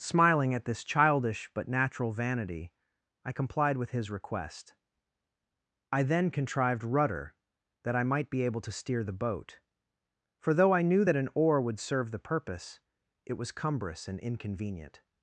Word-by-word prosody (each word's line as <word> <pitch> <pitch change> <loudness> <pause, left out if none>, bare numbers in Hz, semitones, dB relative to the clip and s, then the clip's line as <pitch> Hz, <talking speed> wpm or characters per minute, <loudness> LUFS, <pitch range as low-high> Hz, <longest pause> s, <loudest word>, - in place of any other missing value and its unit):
Smiling 170 -6 +6
at 120 - -5
this 115 -3 -4
childish 145 -7 +3
but 105 - -5
natural 130 -1 0
vanity, 105 -8 -4 0.5
I 130 - -5
complied 140 +2 0
with 125 -1 -4
his 120 -5 -3
request. 100 -2 -8 1.2
I 135 0 +3
then 165 +6 +2
contrived 130 -4 0
rudder, 115 - 0 0.5
that 120 +1 -2
I 125 - +3
might 135 +2 0
be 130 - 0
able 120 -2 -1
to 110 - -9
steer 115 +4 -3
the 105 -1 -6
boat; 105 -1 -5 0.8
for 160 - +2
though 190 +3 +7
I 180 - +5
knew 185 +4 +5
that 175 -7 +4
an 135 -1 0
oar 155 -2 +5
would 115 -4 -3
serve 130 -5 -2
the - - -4
purpose, 105 - -6 0.5
it - - -6
was 120 -1 -6
cumbrous 125 - -4
and 95 -1 -8
inconvenient. 105 - -7
125 Hz, 160 wpm, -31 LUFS, 110-145 Hz, 1.2 s, though